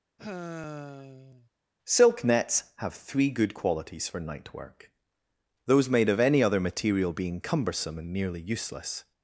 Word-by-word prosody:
Silk 240 -1 +6
nets 120 -1 +2
have - - -7
three 140 0 -1
good 110 -5 0
qualities 80 -2 -4
for - - -7
night 80 -4 -11
work, - - -16 0.7
those 135 +1 +5
made 115 -4 +3
of 105 - +1
any 135 +2 +5
other 100 -1 +2
material 95 0 -1
being 90 -1 -6
cumbersome 80 -2 -3
and 85 +2 -11
nearly 95 -3 -4
useless. 110 +6 -6
100 Hz, 130 wpm, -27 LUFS, 85-125 Hz, 0.7 s, Silk